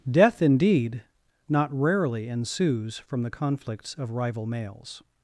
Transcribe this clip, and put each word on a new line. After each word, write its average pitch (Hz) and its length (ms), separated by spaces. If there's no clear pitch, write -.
Death, 185 320
indeed, 135 640
not 147 240
rarely 139 560
ensues 120 720
from - 240
the 117 80
conflicts 139 680
of 123 160
rival 113 340
males. 113 580